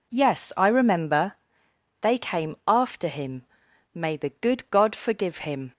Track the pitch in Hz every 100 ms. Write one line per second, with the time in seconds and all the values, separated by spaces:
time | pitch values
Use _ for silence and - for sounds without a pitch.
0 | _ 240 269 165 - - 196 247 240 175
1 | 156 147 185 - _ _ _ _ _ _
2 | 214 247 - 175 156 - - 226 254 -
3 | 165 139 139 131 _ _ _ _ _ 170
4 | 165 156 143 _ 233 254 - 196 214 -
5 | - 214 185 - 156 139 131